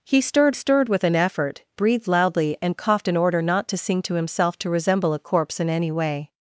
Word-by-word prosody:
He 270 -1 +3
stirred 290 +1 +3
stirred 275 0 +2
with 195 -3 0
an 170 -1 +3
effort, 165 -5 -1
breathed 225 +1 0
loudly 175 -4 +2
and 175 0 -2
coughed 210 -2 0
in 175 - +1
order 175 0 +2
not 175 +4 -1
to 195 - -3
seem 185 0 -2
to 180 - -4
himself 170 +1 -1
to 180 - -4
resemble 170 0 +1
a - - -4
corpse 160 +2 -2
in 165 -1 -1
any 165 0 -1
way. 150 -2 -4
175 Hz, 220 wpm, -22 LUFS, 165-195 Hz, -, He